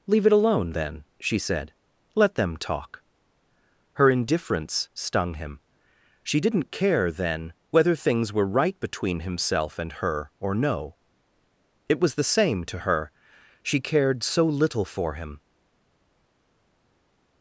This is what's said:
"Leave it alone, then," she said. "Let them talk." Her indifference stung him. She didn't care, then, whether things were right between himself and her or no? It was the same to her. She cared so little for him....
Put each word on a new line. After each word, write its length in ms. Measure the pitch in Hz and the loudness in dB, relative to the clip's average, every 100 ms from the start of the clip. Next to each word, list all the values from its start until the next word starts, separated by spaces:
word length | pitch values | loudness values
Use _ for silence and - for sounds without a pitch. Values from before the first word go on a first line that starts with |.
| - | 2
"Leave 180 | 214 | 4
it 60 | 208 | 6
alone, 400 | 208 220 175 87 | 6 4 2 0
then," 340 | 80 76 76 - _ | -2 -6 -8 -16 _
she 180 | - 110 | -2 -2
said. 360 | - 82 - _ _ _ _ | 0 -2 -4 _ _ _ _
"Let 200 | - 202 | 2 2
them 220 | - 92 80 | 2 -2 -2
talk." 460 | - 76 - - _ _ _ _ _ _ _ _ _ | -6 -6 -6 -20 _ _ _ _ _ _ _ _ _
Her 160 | - 139 | 2 4
indifference 800 | 127 117 170 - 90 76 - - | 4 0 -2 0 -4 -2 -6 -6
stung 420 | - - 101 90 | -8 -2 -2 -2
him. 260 | 78 76 71 _ _ _ _ _ _ | -6 -10 -12 _ _ _ _ _ _
She 160 | - 151 | -4 0
didn't 320 | 190 220 - | 0 0 -4
care, 400 | - 196 147 90 | -2 0 2 0
then, 420 | 80 87 80 82 - _ | 0 -2 -2 -8 -14 _
whether 260 | 160 165 | 4 4
things 380 | 165 - 117 110 | 2 0 0 0
were 120 | 104 | 0
right 340 | 98 110 165 - | 2 2 0 -4
between 420 | - - 101 85 | -10 -4 -2 -2
himself 580 | 90 87 - 87 78 - | -4 -4 0 0 -2 -4
and 140 | 82 | -8
her 380 | - 92 76 73 _ | -4 -2 -2 -6 _
or 140 | 98 | -2
no? 440 | 101 143 90 76 - _ _ _ _ _ _ _ _ - | 0 0 -2 -6 -14 _ _ _ _ _ _ _ _ -2
It 100 | 143 | 2
was 160 | 151 | 2
the 80 | - | 2
same 400 | 143 - 196 95 | 0 2 2 0
to 140 | 85 87 | -4 -6
her. 340 | 98 80 78 _ _ - - _ | 0 0 -2 _ _ -20 -20 _
She 180 | - 143 | -4 -4
cared 420 | - 156 135 131 | 0 2 2 0
so 220 | - - | 0 2
little 400 | 165 143 151 117 | 2 2 0 0
for 300 | 95 - 85 | -4 -2 -4
him.... 260 | 76 80 73 _ _ _ _ _ _ _ _ _ _ _ _ _ _ _ _ _ _ _ _ | -4 -10 -12 _ _ _ _ _ _ _ _ _ _ _ _ _ _ _ _ _ _ _ _